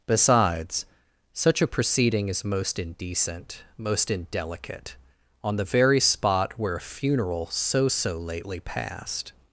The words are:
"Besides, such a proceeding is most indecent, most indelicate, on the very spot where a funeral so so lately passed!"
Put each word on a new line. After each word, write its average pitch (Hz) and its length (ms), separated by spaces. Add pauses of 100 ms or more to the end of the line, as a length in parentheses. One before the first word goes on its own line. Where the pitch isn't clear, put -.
"Besides, 104 800 (440)
such - 300
a 165 60
proceeding 113 600
is 95 160
most 98 360
indecent, 87 840 (140)
most 107 320
indelicate, 87 880 (480)
on 104 140
the 101 80
very 131 340
spot 95 580
where 101 180
a 82 60
funeral 92 720
so - 360
so 98 320
lately 85 440
passed!" - 720 (200)